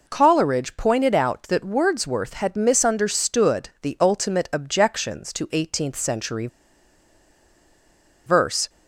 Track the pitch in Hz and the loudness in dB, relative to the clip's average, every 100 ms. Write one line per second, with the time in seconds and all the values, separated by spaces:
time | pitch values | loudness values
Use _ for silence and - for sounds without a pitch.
0 | _ - 294 330 160 127 120 - 220 247 | _ 4 6 6 4 0 -2 -2 0 2
1 | 262 185 127 - - 180 185 226 359 302 | 2 2 2 -2 -2 -2 -2 0 0 -2
2 | 143 120 95 - 196 208 226 262 233 220 | -4 -4 -4 -4 -4 0 2 2 2 0
3 | 208 - - 240 190 104 - _ 143 - | -2 -2 -2 2 2 2 -6 _ -8 2
4 | 185 202 - 185 - 151 139 185 208 - | 2 2 -2 -2 -2 -6 -4 0 0 0
5 | - 85 - - - 156 160 - 147 - | -8 -8 -12 -10 -4 -4 -4 -6 -6 -4
6 | - 113 - 113 117 _ _ _ _ _ | -4 -4 -6 -6 -8 _ _ _ _ _
7 | _ _ _ _ _ _ _ _ _ _ | _ _ _ _ _ _ _ _ _ _
8 | _ _ - 175 104 - - _ | _ _ 0 2 2 -4 -6 _